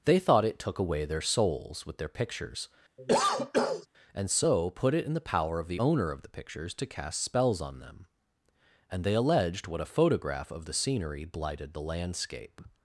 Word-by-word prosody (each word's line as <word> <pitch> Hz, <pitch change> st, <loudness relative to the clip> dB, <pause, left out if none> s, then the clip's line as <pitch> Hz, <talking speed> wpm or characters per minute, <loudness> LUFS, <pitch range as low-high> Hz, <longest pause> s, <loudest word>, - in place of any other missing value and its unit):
They 155 Hz, +5 st, +8 dB
thought 180 Hz, -, +6 dB
it 110 Hz, -, -1 dB
took -, -, -6 dB
away 75 Hz, +1 st, 0 dB
their 80 Hz, +1 st, -3 dB
souls -, -, +1 dB
with -, -, -12 dB
their -, -, -6 dB
pictures, -, -, -5 dB, 1.4 s
and 100 Hz, -1 st, -4 dB
so 85 Hz, -1 st, +4 dB
put 130 Hz, +10 st, +1 dB
it 165 Hz, -2 st, +1 dB
in 155 Hz, -, -2 dB
the 165 Hz, -, -1 dB
power 80 Hz, +1 st, -1 dB
of 85 Hz, -, -6 dB
the 90 Hz, +3 st, -4 dB
owner 130 Hz, -, +3 dB
of 70 Hz, -, -9 dB
the -, -, -17 dB
pictures -, -, -10 dB
to -, -, -5 dB
cast -, -, -5 dB
spells 125 Hz, -6 st, +2 dB
on 70 Hz, -3 st, -8 dB
them, 90 Hz, +8 st, -18 dB, 0.8 s
and 90 Hz, -1 st, -5 dB
they 100 Hz, -, +2 dB
alleged 110 Hz, -, +2 dB
what 85 Hz, 0 st, -5 dB
a 80 Hz, -, -4 dB
photograph 75 Hz, -, +2 dB
of 80 Hz, -1 st, -10 dB
the -, -, -9 dB
scenery 80 Hz, -, -1 dB
blighted 75 Hz, -3 st, -7 dB
the 75 Hz, -, -7 dB
landscape. 85 Hz, +3 st, -6 dB
85 Hz, 185 wpm, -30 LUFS, 80-120 Hz, 1.4 s, They